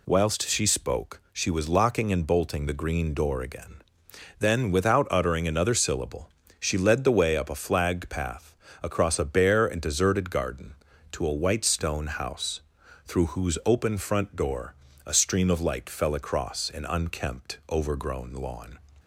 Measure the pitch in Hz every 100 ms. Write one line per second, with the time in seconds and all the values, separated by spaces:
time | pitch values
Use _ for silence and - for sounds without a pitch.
0 | - 92 104 - - - 107 - - 62
1 | 52 - _ - - 80 76 87 117 123
2 | 107 92 80 87 78 78 73 71 78 82
3 | 80 73 73 67 65 - - - _ _
4 | _ - - - 104 117 117 90 107 127
5 | 139 92 87 82 85 80 87 - - 67
6 | 62 - - _ _ _ - 101 98 123
7 | 135 110 82 78 67 69 - 92 87 87
8 | - 80 65 62 - _ - - 82 -
9 | 85 80 73 92 92 107 113 87 78 71
10 | 95 98 92 71 65 62 - - _ -
11 | - - 80 73 90 113 - - 80 76
12 | 73 - 62 - - - _ _ - -
13 | - 92 85 - 90 80 101 123 113 101
14 | - 101 98 - 71 64 60 - - -
15 | - 76 - 95 90 85 82 65 - -
16 | 78 73 - 78 64 - - 76 67 85
17 | 85 - 71 62 - - - 80 73 71
18 | 67 65 62 65 65 60 58 - - -